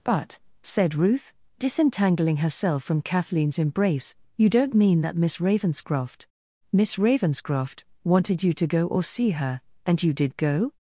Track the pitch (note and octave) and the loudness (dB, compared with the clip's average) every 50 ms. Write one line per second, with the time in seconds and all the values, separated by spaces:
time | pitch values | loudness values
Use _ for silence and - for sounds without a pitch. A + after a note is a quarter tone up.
0 | _ - G#3+ D3+ - _ - - - - - _ - - - A3 F#3+ E3 D3+ D3 | _ 0 -2 -2 -2 _ -14 -18 -18 -20 -20 _ -2 0 2 2 0 0 0 0
1 | E3+ G3 A#3+ C4+ - - _ _ - _ _ _ B3 C4+ - - D#4+ C#4+ - - | 2 2 0 0 -4 -12 _ _ -20 _ _ _ -2 0 2 2 2 2 2 2
2 | G3+ F#3+ F3 E3+ E3 D#3+ D#3 C#3+ D#3+ D#3+ - - - F#3 D3+ C#3 - - D#3+ D3+ | 2 2 2 2 0 0 0 0 0 0 0 0 0 0 -2 -2 -2 -2 -2 -2
3 | - - F#3 F3+ E3+ - F3+ D#3+ D3+ D3 C#3+ - D#3 D3+ - - G3+ G3 D#3 C3+ | -2 -2 -2 -2 -2 -2 -2 -2 0 0 0 0 -2 -2 0 0 0 0 0 -2
4 | - - - - - _ _ - A3 G#3 G3+ A#3 C#4 C4+ B3+ G#3+ G#3 G3 F3 E3 | -4 -6 -8 -10 -20 _ _ 2 2 4 4 2 0 2 2 4 4 4 4 2
5 | D#3 D#3+ F3 E3 E3+ E3 - - E3+ F#3+ G#3 G#3 - F3+ D3 - - - D#3 C3+ | 2 0 -2 0 0 0 0 -2 0 0 0 0 0 0 -2 -2 -4 -4 -4 -4
6 | B2+ B2+ - _ - _ _ _ _ _ _ _ _ _ - F#3+ G#3+ - - - | -4 -8 -12 _ -20 _ _ _ _ _ _ _ _ _ 0 2 2 2 0 0
7 | G3 A3+ C4 C4+ G#3 D#3+ C#3+ - - - C#3+ C3+ C3 C3+ - - - _ - _ | 2 2 2 2 0 0 0 -2 -2 -2 -4 -2 -4 -6 -10 -18 -20 _ -20 _
8 | _ E3+ F3 F#3 F3+ - F#3+ D#3+ F#3+ F3+ D#3+ - E3+ D3 - E3 E3+ F3 - F#3 | _ 2 2 2 2 0 -2 0 0 -2 0 0 -2 0 0 -2 -2 0 -2 -2
9 | E3+ - - - B3 A3 E3+ D3 C#3+ C3 B2+ B2+ _ - - - _ F3+ F3 D#3+ | -2 -2 -2 0 0 -2 0 -2 -4 -4 -6 -8 _ -18 -20 -8 _ -2 0 2
10 | - E3 C#3+ - C#3+ C3 - - D#3 D3 C#3+ D#3 A3 C#4+ _ _ _ _ | 2 0 0 0 -2 -2 -2 -2 -2 0 0 0 -2 -4 _ _ _ _